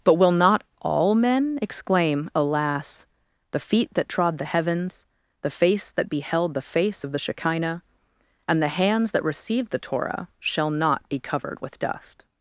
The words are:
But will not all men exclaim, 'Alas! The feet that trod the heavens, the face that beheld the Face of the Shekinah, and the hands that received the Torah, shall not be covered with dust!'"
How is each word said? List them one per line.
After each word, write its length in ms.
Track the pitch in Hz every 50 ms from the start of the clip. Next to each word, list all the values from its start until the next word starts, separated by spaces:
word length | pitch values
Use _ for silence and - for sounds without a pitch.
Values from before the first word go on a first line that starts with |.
| _
But 120 | 190 165
will 160 | 170 185 180
not 320 | 175 170 175 185 214 - - _ _ _
all 320 | - 160 156 151 165 196 214
men 460 | 226 233 247 254 269 285 294 302 285
exclaim, 680 | 214 - - - - - 190 180 170 156 147 143 151 - _
'Alas! 720 | 160 147 143 151 151 151 147 143 143 147 - - - - _ _ _ _ _ _ _ _ _
The 80 | - 139
feet 340 | - - - 220 240 - -
that 160 | 175 147 -
trod 300 | - - 175 170 165 147
the 60 | -
heavens, 600 | - - 170 160 170 170 175 180 185 - - - _ _ _ _ _ _ _
the 100 | - 147
face 400 | - - 175 180 208 202 - -
that 180 | _ - - -
beheld 460 | - 147 - - - 165 175 175 139
the 60 | 135
Face 440 | - - - 165 180 214 202 -
of 80 | - 139
the 80 | 139 147
Shekinah, 640 | - - - - - 165 165 165 165 165 165 175 _ _ _ _ _ _ _ _ _ _ _ _ _
and 160 | - 165 160
the 60 | 156 147
hands 420 | 151 175 185 202 214 226 226 214
that 140 | - - -
received 460 | 156 147 - - - 220 247 247 -
the 80 | - -
Torah, 500 | - - 139 123 - - - - 180 _ _ _
shall 320 | - - - - 151 156
not 380 | 151 151 160 156 139 - _ _
be 80 | 147 131
covered 420 | - - - 139 - - - -
with 180 | - 139 - -
dust!'" 480 | - - - - - - - _ _ _ _ _